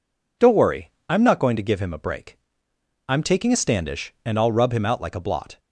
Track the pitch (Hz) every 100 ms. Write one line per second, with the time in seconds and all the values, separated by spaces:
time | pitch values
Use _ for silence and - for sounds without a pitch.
0 | _ _ _ _ 240 202 104 69 - _
1 | - 180 240 190 131 110 101 95 95 82
2 | 92 69 - _ _ _ _ _ _ _
3 | - 139 - 185 240 247 - 104 76 71
4 | - _ 117 107 113 110 123 120 104 120
5 | 85 95 90 80 - - _